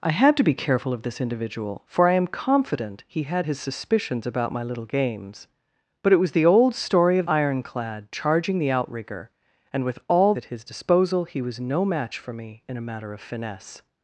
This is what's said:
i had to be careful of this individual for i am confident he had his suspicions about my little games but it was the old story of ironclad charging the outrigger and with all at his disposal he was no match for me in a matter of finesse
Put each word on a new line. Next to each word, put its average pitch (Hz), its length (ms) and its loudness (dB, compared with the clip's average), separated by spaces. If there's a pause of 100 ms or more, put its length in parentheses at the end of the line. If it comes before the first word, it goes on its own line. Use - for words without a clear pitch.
i 165 80 2
had 254 260 4
to 262 60 2
be 160 120 4
careful 131 380 -2
of 113 100 -8
this - 180 -6
individual 113 640 -6
for 175 240 4
i 180 40 4
am 180 120 2
confident 180 800 -2
he 156 160 -4
had 175 220 -2
his 151 160 -4
suspicions - 680 -2
about 120 280 -2
my 120 100 -4
little 120 220 -6
games 113 640 -4 (540)
but 180 100 6
it 175 80 6
was 170 100 0
the 160 140 2
old 226 280 6
story 180 460 2
of 175 80 -2
ironclad 127 880 -2
charging 170 480 0
the 139 100 0
outrigger 117 600 -4 (420)
and 135 100 -2
with 127 240 -4
all 190 300 4
at - 100 -8
his 113 180 -12
disposal 180 600 0
he 139 160 -6
was 123 200 -6
no 139 240 -2
match 156 340 -4
for - 140 -12
me 113 340 -14
in 127 100 -8
a 117 100 -8
matter 110 260 -8
of 104 80 -12
finesse 113 600 -10 (220)